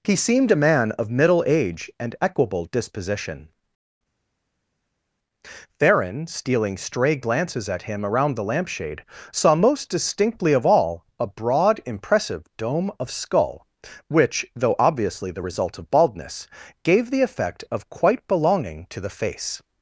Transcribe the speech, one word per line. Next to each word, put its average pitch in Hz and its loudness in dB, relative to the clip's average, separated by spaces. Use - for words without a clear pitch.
He 202 2
seemed 247 2
a 160 4
man 135 4
of 110 -4
middle 165 4
age 117 0
and 120 -6
equable 101 0
disposition. 92 -6
Theron, 143 2
stealing 110 -2
stray 135 -2
glances 127 -4
at 90 -4
him 104 -6
around 127 0
the 107 -6
lampshade, 98 -6
saw 160 4
most 240 2
distinctly 185 0
of 127 2
all 90 2
a 113 -2
broad, 147 0
impressive 107 -2
dome 151 -4
of 123 -8
skull, - -2
which, 143 2
though 117 0
obviously 113 0
the 87 -8
result 92 -4
of 85 -14
baldness, 139 0
gave 233 2
the 269 0
effect - -2
of 113 -6
quite - 0
belonging 151 0
to - -12
the 95 -6
face. - -6